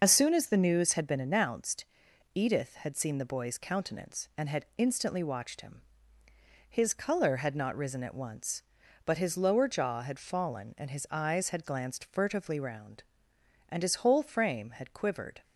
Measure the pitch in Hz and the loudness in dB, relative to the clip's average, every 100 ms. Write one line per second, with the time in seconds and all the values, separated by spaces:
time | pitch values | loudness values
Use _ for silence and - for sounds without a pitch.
0 | 196 - 294 339 - 202 180 170 175 - | 8 6 6 4 4 4 6 6 4 0
1 | 151 139 131 208 156 98 - - - _ | 0 -2 0 0 0 -2 -6 -8 -10 _
2 | _ _ _ 196 220 170 113 - 151 143 | _ _ _ 0 2 2 0 -8 -8 -4
3 | 156 139 127 131 120 - - 190 185 107 | -2 -2 -2 -4 -4 -8 -4 -4 -4 -10
4 | - - - - 147 147 - - 247 - | -10 -12 -10 -6 -4 -4 -6 0 2 2
5 | 208 180 160 127 120 - 104 107 - _ | -2 -2 -2 -4 -6 -12 -16 -20 -20 _
6 | - - - - - - _ - 226 - | -20 -20 -20 -20 -20 -20 _ 0 0 0
7 | - 339 175 127 147 143 131 127 139 131 | 0 4 4 2 0 0 -2 -2 -4 -4
8 | 123 127 123 113 - - _ _ - - | -6 -6 -10 -8 -8 -8 _ _ -20 -8
9 | - 160 180 180 190 214 269 - 127 117 | -2 0 0 2 4 4 2 2 0 -2
10 | 127 139 - 185 175 110 107 - 143 139 | -6 -8 -4 -2 -2 -4 -10 -10 -8 -6
11 | - 151 156 175 185 170 - 135 127 - | -6 -2 0 0 -2 -4 -4 -4 -4 -8
12 | - - 196 208 - 151 135 110 104 107 | -6 -2 0 0 -2 -4 -4 -8 -16 -20
13 | _ _ _ _ _ _ _ 165 175 - | _ _ _ _ _ _ _ -2 0 2
14 | 240 285 294 - 220 120 107 - 127 - | 6 4 4 0 0 0 -8 -12 -14 -2
15 | 208 - 101 - _ | -2 -2 -8 -12 _